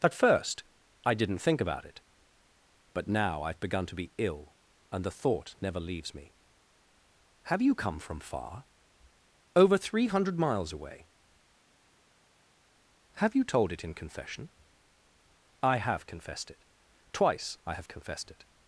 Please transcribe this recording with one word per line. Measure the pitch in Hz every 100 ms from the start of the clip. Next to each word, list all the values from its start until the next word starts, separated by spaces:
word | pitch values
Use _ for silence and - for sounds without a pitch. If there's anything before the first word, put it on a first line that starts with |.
At | 170
first | - 247 - - - - _ _ _
I | 123
didn't | 113 101 95
think | - 156
about | 92 71
it, | 73 - _ _ _ _ _ _ _ _ _
but | 90 87
now | 107 101 76
I've | 78 82
begun | 95 95 90
to |
be | 90 87 -
ill, | 107 73 76 _ _ _ _
and | 95
the | 92 -
thought | 139 92 - -
never | 98 87
leaves | 85 87 -
me." | 71 71 _ _ _ _ _ _ _ _ _ _ _
"Have | - 190
you | 262
come | 262 104 78
from | - 78
far?" | - 67 60 107 - _ _ _ - _ _ _ _
"Over | 180 190 196
three | - 220 240
hundred | 190 196 170
miles | 160 104 82
away." | 82 71 65 - _ _ _ _ _ _ _ _ _ _ _ _ _ _ _ _ _ _ _ _ -
"Have | 214 269
you |
told | 254 127 95
it | 85
in | 82
confession?" | 80 78 - - - - _ _ _ _ _ _ _ _ _ _ _
"I | 131 123
have | 104 80 -
confessed | 85 - - -
it. | 73 _ _ _ _ _
Twice | - 190 98 - -
I | - 85
have | -
confessed | 85 - 78 -
it." | - - _